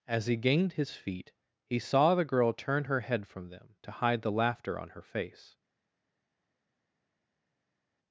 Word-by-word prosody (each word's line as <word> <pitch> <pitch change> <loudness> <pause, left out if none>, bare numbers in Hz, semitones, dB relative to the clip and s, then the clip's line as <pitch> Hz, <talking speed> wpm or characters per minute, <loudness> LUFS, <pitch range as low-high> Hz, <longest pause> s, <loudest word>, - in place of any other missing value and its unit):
As 115 -2 -1
he 120 - +3
gained 145 +10 +3
his 145 -3 -3
feet 90 -2 -9 0.3
he 120 - -2
saw 145 +9 +5
the 180 -1 +2
girl 125 -5 +3
turn 135 +6 -2
her 135 -2 0
head 110 -2 -3
from 90 -2 -13
them 110 +6 -20
to 105 - -12
hide 120 +3 0
the 110 - 0
laughter 115 +3 -1
on - - -10
her - - -17
face. - - -8
120 Hz, 155 wpm, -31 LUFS, 110-135 Hz, 0.3 s, saw